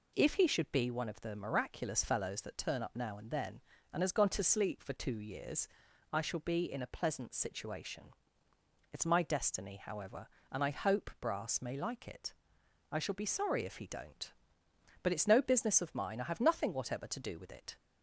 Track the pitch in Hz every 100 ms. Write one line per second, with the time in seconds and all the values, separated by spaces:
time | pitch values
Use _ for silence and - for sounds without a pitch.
0 | _ - 285 - 359 - 151 139 123 120
1 | 117 - 113 104 101 175 269 - 120 107
2 | - 117 95 101 - - - 135 117 120
3 | 117 104 110 147 98 107 _ - _ 156
4 | 185 - 202 - 185 214 196 - - -
5 | - 110 107 82 - 160 - - - _
6 | _ 156 156 165 - 170 180 135 127 -
7 | 160 - 120 - - - 110 92 - -
8 | - - _ _ _ _ _ _ _ -
9 | 170 170 170 143 - - 98 98 - 104
10 | 95 117 104 - _ 135 143 143 202 202
11 | - - 120 101 113 - 127 135 185 247
12 | - - - - _ _ _ _ _ 156
13 | - 190 214 - 403 165 95 - 98 -
14 | 73 - - _ _ _ _ _ - -
15 | 180 175 - 226 262 254 220 - 170 120
16 | 98 113 123 170 262 - 247 135 123 120
17 | - - 110 85 95 60 - - _ _